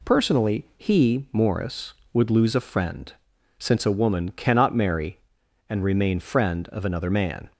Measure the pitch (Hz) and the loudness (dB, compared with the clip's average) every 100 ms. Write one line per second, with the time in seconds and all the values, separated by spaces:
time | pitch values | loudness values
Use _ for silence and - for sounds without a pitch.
0 | - 277 - 143 107 110 - _ - 202 | 2 2 4 2 2 -2 -6 _ 0 4
1 | 123 123 139 107 110 87 90 - - - | 4 2 -2 0 2 0 -6 -10 -16 -20
2 | _ 120 117 113 113 123 - 104 87 67 | _ -2 2 4 2 0 -2 -4 -2 -6
3 | - - _ _ _ _ - 117 110 101 | -14 -20 _ _ _ _ 0 0 2 0
4 | 110 90 87 - - 117 131 117 101 82 | 0 0 -4 -4 0 2 2 2 0 -2
5 | 78 - _ _ _ _ _ 104 95 98 | -6 -10 _ _ _ _ _ -4 0 2
6 | 98 90 - 139 98 85 85 - 95 87 | 2 0 -2 -2 0 -4 -8 -8 -6 -4
7 | 90 101 92 50 - | -2 -2 -2 -6 -14